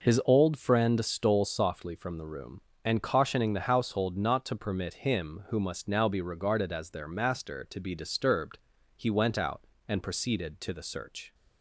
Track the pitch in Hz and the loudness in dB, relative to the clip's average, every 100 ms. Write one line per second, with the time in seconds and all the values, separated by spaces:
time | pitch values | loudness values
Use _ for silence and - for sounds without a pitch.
0 | 120 117 - 131 156 156 - 120 117 113 | 4 4 6 8 8 2 2 4 6 2
1 | 113 - 110 104 101 - 98 - 87 80 | 0 0 4 4 2 0 0 0 -10 -8
2 | 95 85 78 76 62 67 _ _ 113 113 | -8 -8 -8 -10 -10 -16 _ _ 0 0
3 | - 131 139 131 110 101 95 127 120 101 | 2 2 2 2 0 0 2 0 2 -2
4 | 92 90 107 127 - 117 - 92 87 - | -2 0 0 0 -2 -6 -4 -4 -4 -4
5 | 139 113 78 82 98 110 95 87 - 101 | -2 0 -2 -10 -4 -2 0 -4 -2 0
6 | 113 98 87 85 98 107 90 82 78 82 | 2 0 -4 -4 0 0 0 -4 -8 -10
7 | 76 90 123 127 - 69 - 98 92 82 | -8 -2 -2 -2 -6 -10 -10 -8 -6 -6
8 | 78 - 131 92 76 - _ _ _ _ | -6 -2 0 0 -2 -14 _ _ _ _
9 | 117 104 113 110 80 - - _ - 101 | 0 2 2 0 -4 -6 -18 _ -6 -4
10 | 95 - 123 104 82 76 - 82 - - | -4 -6 -2 -2 -4 -8 -8 -8 -8 -10
11 | 57 - - _ _ _ | -10 -16 -18 _ _ _